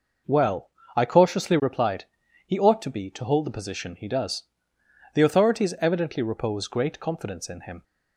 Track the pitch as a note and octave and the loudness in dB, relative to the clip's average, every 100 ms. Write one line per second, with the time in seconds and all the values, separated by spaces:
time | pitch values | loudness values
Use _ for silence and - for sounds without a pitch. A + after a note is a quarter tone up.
0 | _ _ - C#3+ A#2+ F#2 - _ - - | _ _ -2 0 2 -2 -10 _ -6 -2
1 | B2+ F3 F3+ F#3+ - F3+ C3 - A2+ F#2+ | 6 6 6 2 0 2 2 0 -2 -2
2 | - _ _ _ _ F#3+ G3+ A3 - A2+ | -12 _ _ _ _ 4 4 4 -4 -8
3 | F#2+ - A2 D3 C#3+ A2 G2+ F#2+ F#2+ F2+ | -10 -10 0 0 0 -8 -8 -10 -10 -12
4 | G#2 A2+ G2+ - _ _ _ _ _ _ | -6 -4 -4 -8 _ _ _ _ _ _
5 | - D3+ D3+ F#3 A3 A3 F#3+ - E3 F3 | -4 2 4 6 4 2 -2 0 -2 0
6 | E3 - A2+ G#2+ A2+ G#2 - A#2+ C#3+ - | -4 -4 -4 -4 -4 -4 -6 -4 -4 -4
7 | - E3 G#2 F2 - F2 - F2 _ _ | -8 -6 -8 -10 -12 -14 -14 -16 _ _
8 | _ | _